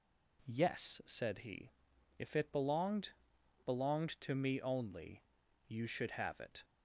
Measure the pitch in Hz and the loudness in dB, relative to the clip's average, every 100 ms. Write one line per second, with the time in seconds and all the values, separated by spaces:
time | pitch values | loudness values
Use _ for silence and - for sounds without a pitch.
0 | _ _ _ _ 135 117 170 - - - | _ _ _ _ -6 2 2 4 -2 -4
1 | - - 117 101 107 92 120 _ _ _ | -4 -2 0 -2 -6 -10 -12 _ _ _
2 | _ - 123 151 147 147 139 151 190 208 | _ -8 0 0 2 0 2 2 2 0
3 | - - _ _ _ _ - 127 135 151 | -4 -12 _ _ _ _ -2 2 4 2
4 | 160 - - 135 135 135 131 131 110 87 | 2 -4 -2 2 2 2 2 0 0 -6
5 | 80 101 _ _ _ _ - 110 117 - | -10 -12 _ _ _ _ -6 -4 -2 -2
6 | 120 - 95 - - - - _ | -2 0 -4 -4 -10 -12 -16 _